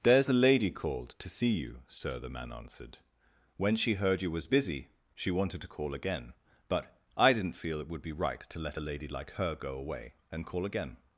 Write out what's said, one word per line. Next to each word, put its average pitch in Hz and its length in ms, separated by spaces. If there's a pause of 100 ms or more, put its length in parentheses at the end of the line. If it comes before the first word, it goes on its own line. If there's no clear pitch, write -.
"There's 127 260
a 131 40
lady 123 380
called 64 480
to - 100
see 120 220
you, 64 360
sir," - 300
the 60 100
man 62 240
answered. 58 460 (600)
"When 104 180
she 110 180
heard 95 300
you 87 80
was 80 160
busy, 104 400 (260)
she - 160
wanted 90 320
to - 60
call 73 260
again, 69 400 (340)
but - 300 (180)
I 131 180
didn't 92 200
feel 80 260
it 73 80
would 80 140
be 80 100
right 73 280
to - 180
let 78 220
a 78 40
lady 73 280
like 71 240
her 82 240
go 67 200
away, 67 360 (180)
and 82 160
call 90 180
again." 92 340 (180)